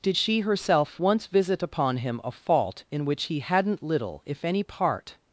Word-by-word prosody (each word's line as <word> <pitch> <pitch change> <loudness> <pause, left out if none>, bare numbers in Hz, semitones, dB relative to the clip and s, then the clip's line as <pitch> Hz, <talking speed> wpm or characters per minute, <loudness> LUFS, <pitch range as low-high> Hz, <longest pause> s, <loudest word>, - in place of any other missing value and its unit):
Did 190 -2 +1
she 220 +4 +3
herself 185 -8 +2
once 200 +5 +2
visit 190 -2 +2
upon 140 -7 0
him 120 -1 -4
a 125 - -4
fault - - 0
in 145 0 -3
which 145 0 -1
he 155 -3 -3
hadn't 190 +6 +1
little 155 0 -3
if 145 +2 -8
any 185 +4 +1
part? 205 - -3
170 Hz, 190 wpm, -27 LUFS, 145-195 Hz, -, she